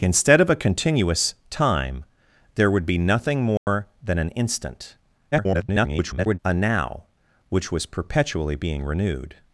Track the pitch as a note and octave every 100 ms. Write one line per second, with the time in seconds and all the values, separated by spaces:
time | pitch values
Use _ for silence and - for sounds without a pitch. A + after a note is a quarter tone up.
0 | F2+ F2 - D#3 F3 D3+ - F#2 - D3+
1 | F2 E2+ - - _ - C#3+ D#2+ C2 C2
2 | - _ _ _ _ - G#2 G2 E2+ F2
3 | F2 A2+ D3+ C#3+ A#2 G#2+ - G2+ - _
4 | G#2 F2 E2 - A#2 - C#2 - - -
5 | _ _ _ - F#2+ F#2 - G2+ F2+ D2+
6 | F2+ - G#2 F#2+ F#2 F2 G#2 A2 C2+ -
7 | _ _ _ _ _ F#2+ F#2 E2 - -
8 | E2+ D#3 C#3+ E2 D2+ C#2+ F2 D2+ C#2 D#2
9 | G2+ C#2 C#2+ - _